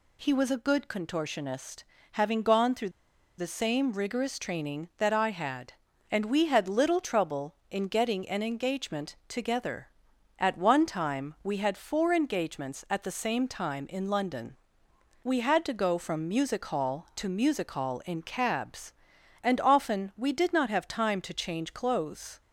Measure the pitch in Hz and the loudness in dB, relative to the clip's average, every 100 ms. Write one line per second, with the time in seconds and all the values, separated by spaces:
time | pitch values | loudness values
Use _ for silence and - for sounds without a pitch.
0 | _ _ - 269 262 262 - 285 - 202 | _ _ 0 2 2 2 2 2 0 -6
1 | 165 165 151 - 139 131 - - - _ | -4 -4 -4 -4 -6 -6 -10 -16 -18 _
2 | _ - 214 220 214 220 247 254 196 - | _ 0 2 2 6 6 6 0 -4 -8
3 | _ _ _ - 170 - 226 247 269 202 | _ _ _ -10 -8 -2 0 2 0 0
4 | 202 240 269 - - 170 147 143 170 _ | -2 0 -2 -4 -4 -4 -4 -6 -10 _
5 | 208 214 220 180 147 127 - - _ _ | 2 2 0 -2 -6 -6 -12 -20 _ _
6 | _ 214 214 285 330 247 185 208 302 349 | _ -2 2 2 6 4 4 2 4 2
7 | - 220 170 143 147 _ _ 196 196 214 | 2 0 2 -2 -6 _ _ -4 0 2
8 | 240 190 180 196 226 226 254 269 - 151 | 2 0 -2 -4 -2 -2 -2 -2 -6 -6
9 | 151 - _ - 226 208 156 117 - _ | -8 -14 _ -6 -2 -2 -2 -8 -10 _
10 | _ _ _ - 185 175 190 285 320 196 | _ _ _ 0 0 4 4 6 4 0
11 | 156 139 143 156 196 202 202 185 - 302 | -2 -2 -6 -8 -6 0 0 -2 -2 2
12 | 330 349 294 190 160 - 135 139 - 196 | 4 2 2 0 -2 -4 -10 -10 -4 -4
13 | 190 - 220 233 254 - 170 139 139 190 | -4 -4 -2 0 -2 -2 -4 -4 -6 -6
14 | 190 202 190 135 117 - _ _ _ _ | -2 -2 -2 -6 -10 -14 _ _ _ _
15 | _ _ 247 254 233 320 330 214 190 175 | _ _ -2 0 4 2 2 0 0 0
16 | - 156 160 226 277 208 - 151 131 139 | -2 -4 0 0 0 -2 -2 0 0 -2
17 | - - 202 185 269 285 180 147 131 127 | -8 -8 -4 0 0 0 -4 -4 -4 -4
18 | - 165 - - 247 151 107 - - _ | -6 -6 -6 -2 0 0 -4 -12 -18 _
19 | _ _ _ _ 233 254 254 277 - 202 | _ _ _ _ 2 4 6 6 4 -4
20 | 196 - 262 277 349 339 247 208 - - | -4 -4 -4 2 2 2 2 0 -2 -2
21 | 220 196 - 175 - 165 160 - 247 233 | 0 0 -4 -8 -4 -4 -6 -4 0 0
22 | 151 - - - _ | -2 -8 -14 -16 _